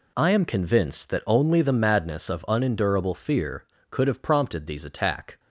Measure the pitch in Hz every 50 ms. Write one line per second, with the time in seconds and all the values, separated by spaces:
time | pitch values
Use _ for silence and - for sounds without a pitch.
0 | _ _ _ 127 139 175 202 214 175 - - 101 90 87 117 113 87 69 - -
1 | - - 98 - - 104 110 127 147 156 165 170 151 135 131 117 110 107 107 101
2 | 82 82 80 80 - - 90 85 - - 110 117 131 131 117 95 104 101 98 98
3 | 90 95 87 - - - 151 113 78 71 65 71 _ _ _ _ _ _ - -
4 | 127 135 120 - - - 151 147 139 - - 78 76 78 76 73 76 80 - -
5 | 101 92 76 - - - - _ _ _